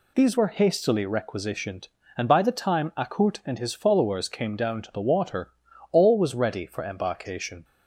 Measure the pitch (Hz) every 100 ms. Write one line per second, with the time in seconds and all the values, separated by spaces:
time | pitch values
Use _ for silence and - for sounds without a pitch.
0 | _ - 262 220 208 - 202 - - 110
1 | 98 107 - 104 101 101 107 92 - _
2 | _ - 117 151 214 220 - 170 156 -
3 | 156 - 208 - - 120 123 - 214 196
4 | 113 95 90 - 113 104 113 113 104 104
5 | 107 175 185 92 87 _ _ - - 165
6 | 202 226 160 123 120 98 82 - 98 92
7 | 92 87 - 90 - 90 80 _